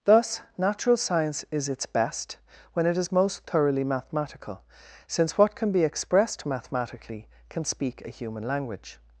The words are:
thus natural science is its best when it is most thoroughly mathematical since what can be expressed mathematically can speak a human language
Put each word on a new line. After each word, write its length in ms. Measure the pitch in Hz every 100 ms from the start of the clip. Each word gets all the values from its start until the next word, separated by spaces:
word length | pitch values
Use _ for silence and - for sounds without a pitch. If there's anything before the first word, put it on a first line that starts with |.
thus 360 | - 220 233 - - -
natural 400 | 190 208 247 240
science 480 | - 175 156 147 -
is 180 | 151 139
its 160 | 135
best 520 | - 117 120 - - - _ - -
when 140 | 175 170
it 100 | 175
is 140 | 175
most 340 | 185 196 -
thoroughly 380 | - 160 147 135
mathematical 800 | 135 131 - 151 151 - - 95 _ - - -
since 320 | - - 165 -
what 180 | 208
can 160 | - 214
be 120 | 185
expressed 600 | 156 - - 185 220 -
mathematically 840 | 151 127 - 131 120 120 - 107 - - -
can 160 | -
speak 380 | - - 135 123
a 60 | -
human 380 | - 113 110 113
language 520 | 143 131 98 - - _ _